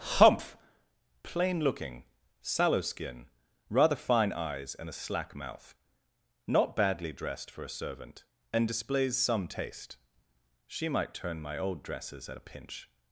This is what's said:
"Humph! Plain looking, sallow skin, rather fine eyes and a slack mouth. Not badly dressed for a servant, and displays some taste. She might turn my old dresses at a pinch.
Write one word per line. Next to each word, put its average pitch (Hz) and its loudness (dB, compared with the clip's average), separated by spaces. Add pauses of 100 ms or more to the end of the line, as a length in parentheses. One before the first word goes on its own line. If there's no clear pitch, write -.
"Humph! - 8 (680)
Plain 180 0
looking, 78 -2 (380)
sallow 160 2
skin, 64 -8 (400)
rather 139 6
fine 110 4
eyes 71 -4
and 82 -8
a 78 -8
slack - -6
mouth. 67 -12 (760)
Not 139 2
badly 92 0
dressed 71 -6
for 76 -10
a 71 -8
servant, 67 -10 (300)
and 113 2
displays 131 0
some 107 0
taste. - -8 (680)
She - -6
might 117 0
turn 82 -6
my 76 -6
old 90 -2
dresses 69 -8
at 67 -10
a - -14
pinch. - -14 (220)